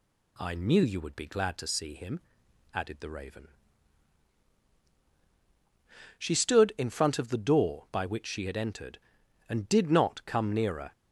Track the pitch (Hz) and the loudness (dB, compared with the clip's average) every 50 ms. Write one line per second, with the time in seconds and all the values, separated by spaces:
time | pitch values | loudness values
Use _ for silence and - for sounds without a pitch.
0 | _ _ _ _ _ _ _ - 90 87 85 85 90 107 160 208 180 113 95 92 | _ _ _ _ _ _ _ -10 -8 -6 -6 -4 0 4 4 4 4 4 0 -4
1 | 78 76 - - 78 71 - 101 98 92 82 - 82 78 - - 82 76 73 - | -6 -8 -10 -10 -12 -8 -4 -4 -4 -2 -4 -6 -8 -8 -8 -8 -8 -10 -12 -12
2 | 87 90 139 175 _ _ _ _ _ _ _ _ _ _ - 90 82 - 87 - | -10 -10 -10 -10 _ _ _ _ _ _ _ _ _ _ -6 -6 -6 -6 -10 -12
3 | - 78 78 71 69 67 - - 69 71 _ _ _ _ _ _ _ _ _ _ | -10 -10 -10 -12 -12 -14 -18 -20 -20 -20 _ _ _ _ _ _ _ _ _ _
4 | _ _ _ _ _ _ _ _ _ _ _ _ _ _ _ _ _ _ _ _ | _ _ _ _ _ _ _ _ _ _ _ _ _ _ _ _ _ _ _ _
5 | _ _ _ _ _ _ _ _ _ _ _ _ _ _ _ _ _ _ - - | _ _ _ _ _ _ _ _ _ _ _ _ _ _ _ _ _ _ -20 -20
6 | - - - _ - - 170 - - - 247 226 220 208 - - 127 120 - - | -20 -20 -16 _ -4 -2 0 0 2 6 8 8 8 6 4 -4 -6 -4 2 2
7 | 156 151 143 - 131 - 127 117 101 123 151 151 104 82 73 76 - _ - 95 | 2 2 2 0 -4 -2 -4 -2 4 4 6 6 6 2 -2 -8 -14 _ -4 -4
8 | 95 90 104 113 - - - 107 95 95 92 110 110 113 - - 78 62 - - | -2 -2 -4 -6 -6 -8 -8 -6 -6 -4 -4 -4 -4 -4 -6 -8 -12 -14 -14 -18
9 | _ _ _ _ _ _ _ _ _ - 117 113 101 - 202 220 190 147 160 170 | _ _ _ _ _ _ _ _ _ -6 -4 -4 -2 4 2 4 4 6 4 4
10 | 127 - - - _ - - 117 110 104 104 110 113 101 85 73 71 - _ _ | 4 2 -2 -10 _ -4 -2 -2 0 0 0 0 0 -2 -2 -6 -10 -12 _ _
11 | _ _ | _ _